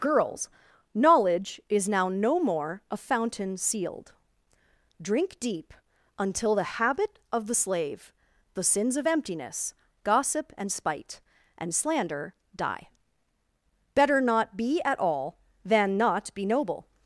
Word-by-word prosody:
Girls, 290 +3 +1 0.4
Knowledge 210 - +5
is 205 -1 +2
now 190 -3 +2
no 215 - +2
more 170 - -1
a 210 - -4
fountain 225 -6 -2
sealed: 185 -1 -2 0.9
Drink 235 - -1
deep, 215 -10 -6 0.5
until 200 +2 +1
the 200 -2 +2
habit 395 - -1
of 230 -2 -2
the 240 - 0
slave, 190 -6 0 0.4
The 190 - -4
sins 225 +9 +4
of 295 +2 -2
emptiness, 285 - -2 0.3
gossip 270 +8 +2
and 200 0 -6
spite 205 - -4 0.4
And 165 +1 -5
slander, 185 - -1 0.2
die. - - -5 1.1
Better 280 -1 +6
not 225 -5 +2
be 255 - 0
at 275 -1 +1
all 155 -2 -1 0.3
Than 200 -1 +4
not 215 -2 +1
be 200 0 -5
noble. 245 +8 -1
215 Hz, 125 wpm, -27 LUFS, 190-265 Hz, 1.1 s, Better